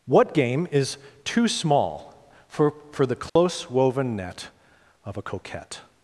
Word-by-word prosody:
What 240 - +5
game 145 +3 +1
is 140 0 0 0.3
too 235 +9 +2
small 145 - -1 0.2
for 150 -1 +1 0.2
for 140 -2 +2
the 125 -2 -3
close 170 +3 +1
woven 130 -1 +1
net 90 -3 -9 0.6
of - - -11
a - - -6
coquette? - - -11
140 Hz, 140 wpm, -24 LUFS, 130-170 Hz, 0.6 s, What